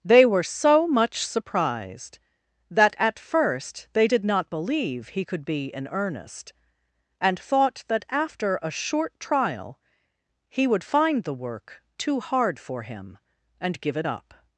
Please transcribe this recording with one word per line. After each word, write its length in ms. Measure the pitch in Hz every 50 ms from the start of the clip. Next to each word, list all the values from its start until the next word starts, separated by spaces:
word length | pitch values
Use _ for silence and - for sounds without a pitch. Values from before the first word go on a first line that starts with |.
| _
They 220 | 175 233 247 262
were 180 | 240 202 185 165
so 440 | - - - - 294 302 311 339
much 360 | 339 294 233 226 - - - -
surprised 920 | - - 226 - - - 190 165 135 120 113 101 95 98 127 - - - _ _ _ _ _ _ _ _ _ _ _
that 240 | 175 214 214 208 -
at 220 | - 220 226 - -
first 680 | - - - 320 294 196 127 131 - - - - - _ _
they 140 | 220 220
did 180 | 220 247 233 196
not 240 | 208 208 190 170 _
believe 600 | 175 156 165 202 302 320 262 156 127 123 113 -
he 160 | - 190 180
could 200 | - 190 165 143
be 200 | - 160 143 139
in 200 | 135 - 135 135 -
earnest, 640 | 151 190 202 196 151 107 78 - - - - - _ _ _ _ _ _ _ _ _ _ _ _ _ _
and 200 | - 190 185 180
thought 440 | - - 269 269 269 269 _ - -
that 180 | - 226 214 - -
after 480 | 254 285 311 311 - - 220 196 190 - -
a 80 | 160
short 480 | - - - - - 302 320 - _ _
trial 600 | - - 302 277 247 180 131 101 95 101 135 _ _ _ _ _ _ _ _ _ _ _ _ _ _
he 180 | _ - - 269
would 180 | 254 226 190 -
find 400 | - - 294 311 320 311 247 165
the 120 | 156 139
work 480 | 123 127 120 117 107 _ - - - _ _ _ -
too 200 | - 294 285 254
hard 380 | - - 262 262 240 202 143
for 240 | - - - 131 120
him, 380 | 107 104 120 101 95 95 - - _ _ _ _ _ _ _ _
and 220 | - 185 175 -
give 160 | - 151 123
it 100 | 208 -
up. 300 | 156 120 - _ _ - _ _ _ _